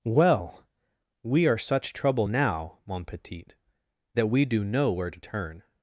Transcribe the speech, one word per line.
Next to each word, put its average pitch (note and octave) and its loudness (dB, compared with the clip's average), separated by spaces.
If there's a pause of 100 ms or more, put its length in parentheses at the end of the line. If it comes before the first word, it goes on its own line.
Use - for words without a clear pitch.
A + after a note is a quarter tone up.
Well! B2 2 (580)
we C#3+ 2
are B2 4
such - -4
trouble B2+ 0
now, G2+ -2
mon F#2 -6
petit, - -12 (640)
that A2+ 2
we C3+ 4
do A2+ 2
know A#2+ 0
where F2 -2
to - -16
turn. F2 -8 (180)